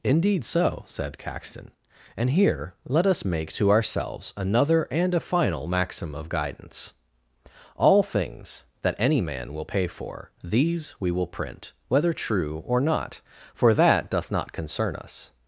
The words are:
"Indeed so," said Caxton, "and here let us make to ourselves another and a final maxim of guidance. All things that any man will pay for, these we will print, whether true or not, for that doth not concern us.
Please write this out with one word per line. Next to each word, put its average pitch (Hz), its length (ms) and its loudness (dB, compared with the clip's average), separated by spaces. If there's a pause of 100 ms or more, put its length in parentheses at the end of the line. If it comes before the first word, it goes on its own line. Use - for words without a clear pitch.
"Indeed 165 400 4
so," 123 440 0
said 71 300 -6
Caxton, - 540 -10 (460)
"and 127 140 0
here 101 420 2 (120)
let 156 200 2
us - 180 2
make 80 300 -2
to 101 160 2
ourselves 82 640 0
another 127 560 0
and 175 220 0
a 175 60 0
final 90 480 0
maxim 87 480 -2
of 78 140 -8
guidance. - 640 -6 (840)
All 185 280 6
things 60 600 -4 (180)
that 92 160 0
any 131 240 2
man 69 320 -6
will 78 120 -6
pay 92 240 0
for, - 440 -10 (120)
these 156 560 0
we 90 120 2
will 90 160 0
print, - 460 -8 (160)
whether 156 240 2
true 78 520 -2
or 123 140 2
not, 135 420 -2 (320)
for 113 200 6
that 110 360 4
doth 87 220 -2
not 92 220 -2
concern 82 420 -2
us. - 360 -12 (160)